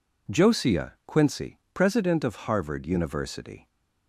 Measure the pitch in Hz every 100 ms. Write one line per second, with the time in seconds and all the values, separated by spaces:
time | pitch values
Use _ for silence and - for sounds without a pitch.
0 | _ _ - 104 208 226 - 85 64 _
1 | - 156 147 - 64 _ _ - 190 226
2 | 180 165 135 - - 107 76 71 69 90
3 | 82 76 67 - 57 52 _ _ _ _